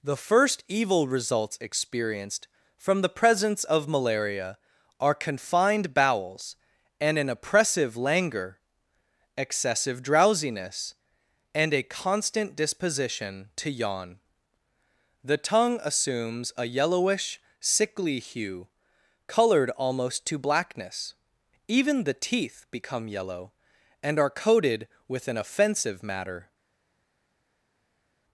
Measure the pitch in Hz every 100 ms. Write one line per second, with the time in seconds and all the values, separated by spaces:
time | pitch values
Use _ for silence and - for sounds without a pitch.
0 | 139 139 - 226 269 - - 202 214 185
1 | 139 127 113 117 107 - 113 - - 123
2 | 113 104 101 - - _ _ _ - 196
3 | 185 - 233 214 214 208 - 160 143 147
4 | 123 107 104 98 92 101 _ _ _ _
5 | 143 147 - 139 - 175 190 214 180 139
6 | 135 113 92 95 - - _ _ _ _
7 | 151 156 139 117 - 208 220 180 131 113
8 | 131 170 180 110 92 95 _ _ _ _
9 | _ _ _ - 135 - 127 113 139 123
10 | 127 151 196 190 147 104 92 - - -
11 | _ _ _ _ _ 151 156 143 - -
12 | 185 208 - 220 208 143 156 - 180 139
13 | 127 - 101 98 98 - 156 127 107 95
14 | 90 92 _ _ _ _ _ _ _ _
15 | _ _ 127 147 - 220 240 240 151 -
16 | - 120 113 117 123 - 120 123 156 180
17 | 190 196 - - _ _ - - 214 -
18 | 175 131 - 120 104 92 92 _ _ _
19 | _ _ - - 233 170 127 - 131 131
20 | 127 - - 151 139 151 175 - 90 -
21 | - _ _ _ _ _ - 240 277 277
22 | 156 131 - 240 143 - _ 120 - 123
23 | 113 101 95 90 92 _ _ _ _ _
24 | 147 151 139 - 214 226 151 110 117 _
25 | - 127 - 117 101 - 208 208 117 95
26 | 107 95 92 90 - _ _ _ _ _
27 | _ _ _ _ _ _ _ _ _ _
28 | _ _ _